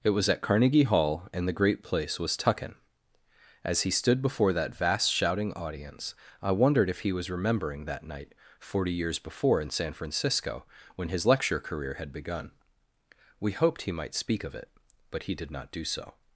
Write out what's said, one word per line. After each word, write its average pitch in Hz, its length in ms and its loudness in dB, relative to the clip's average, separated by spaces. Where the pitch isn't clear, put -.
It 107 80 4
was 98 160 2
at 92 140 2
Carnegie 131 440 6
Hall, 85 460 2
and 90 160 -2
the 90 60 0
great 98 300 2
place 78 360 -2
was 82 160 -2
tuckin. - 380 0
As 87 180 0
he 95 100 0
stood 123 280 2
before 131 320 2
that 78 220 -2
vast, 90 380 0
shouting 98 420 0
audience, 73 640 -10
I 98 120 0
wondered 117 360 6
if 90 120 -4
he 101 100 0
was 90 180 -4
remembering 90 560 -2
that 73 220 -8
night, 71 260 -10
forty 92 320 -2
years 85 280 -2
before 98 420 2
in 73 80 -6
San 80 240 -4
Francisco, - 720 -4
when 85 140 -4
his 87 180 0
lecture 120 320 4
career 69 400 -6
had 76 120 -8
begun. 82 400 -8
We 104 120 0
hoped 160 320 0
he 98 80 -2
might 80 240 -6
speak - 280 -2
of - 120 -8
it, - 140 -12
but 95 120 -6
he 95 120 -2
did 76 160 -8
not 67 200 -10
do 82 140 -6
so. - 300 -8